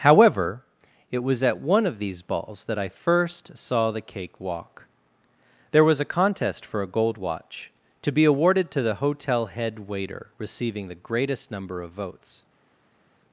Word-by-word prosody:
However, 145 - +7 0.5
it 125 - -1
was 130 0 0
at 125 - +2
one 205 +9 +4
of 120 - -2
these 95 -4 -5
balls 105 +3 -5
that 110 -1 -3
I 95 -1 -3
first 175 - 0
saw 115 -2 +1
the 110 0 -5
cake 95 -4 -11
walk. 90 -3 -8 0.8
There 155 - +9
was 155 -2 +5
a 145 - -2
contest 195 +3 +1
for 105 - -4
a 95 -2 -8
gold 115 0 +1
watch, 80 -4 -7 0.3
to 145 - 0
be 155 +3 +5
awarded 170 +5 +5
to 140 - -1
the 110 +1 -1
hotel 140 -5 0
head 110 -2 -6
waiter 100 0 -7
receiving 105 -1 -4
the 90 -1 -14
greatest 135 +3 -2
number 95 -4 -7
of 85 - -11
votes. 95 +1 -10
115 Hz, 165 wpm, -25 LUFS, 100-145 Hz, 0.8 s, There